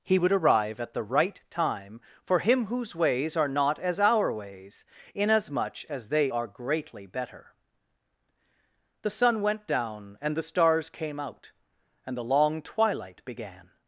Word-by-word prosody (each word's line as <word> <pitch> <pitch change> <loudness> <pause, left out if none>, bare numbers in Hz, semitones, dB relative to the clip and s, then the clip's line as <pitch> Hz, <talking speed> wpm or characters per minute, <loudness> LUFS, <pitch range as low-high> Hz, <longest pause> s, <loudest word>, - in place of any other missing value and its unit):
He 185 0 +3
would 180 +1 +3
arrive 110 - +3
at 120 -1 -6
the - - -3
right 140 - +1
time 110 -9 -3 0.2
for 180 -1 +3
him 240 +5 +3
whose 240 -2 -4
ways 160 -1 +1
are 155 -2 +3
not 140 +1 +1
as 180 +1 -1
our 210 +1 +4
ways 100 -1 -7 0.3
inasmuch 205 -6 +1
as 130 -8 -7
they 150 -3 +2
are 120 -1 -2
greatly 125 0 -5
better! 125 +6 -9 1.5
The 210 - -1
sun 230 0 +4
went 210 +1 -1
down 105 -3 -3
and 150 +1 -2
the 160 - 0
stars 160 -1 +3
came 150 -3 -7
out, 145 -2 -9 0.5
and 130 -1 -5
the 120 - -5
long 150 +4 +3
twilight 200 - -1
began. 100 -7 -11
150 Hz, 155 wpm, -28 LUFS, 115-185 Hz, 1.5 s, our